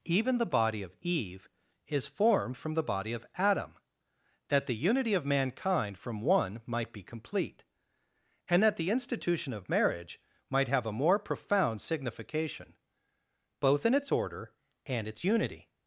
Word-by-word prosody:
Even 225 +9 +2
the 235 - +2
body 110 - +1
of 95 -1 -11
Eve 110 - -3 0.4
is 145 -2 -1
formed 140 - +2
from 155 +3 -5
the 160 0 +1
body 110 -3 -2
of 120 0 -6
Adam, 200 +1 +1 0.7
that 140 -1 +3
the 125 - -1
unity 225 - +2
of 180 -7 +1
mankind 135 - 0
from 110 +1 -6
one 110 0 +2
might 120 -1 -3
be 105 -4 -11
complete, 115 +3 -5 0.8
and 175 +4 +5
that 220 - +5
the 170 +4 0
institution 220 - 0
of 100 -4 -9
marriage 85 -1 0 0.3
might 135 -1 +2
have 130 -4 +2
a 110 - -3
more 165 - +4
profound 195 - 0
signification, 155 +1 -4 0.8
both 140 +7 +3
in 230 - +5
its 280 0 +1
order - - -2 0.3
and 120 -6 -3
its 110 +10 -8
unity. 220 +5 0
140 Hz, 155 wpm, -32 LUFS, 115-190 Hz, 0.8 s, and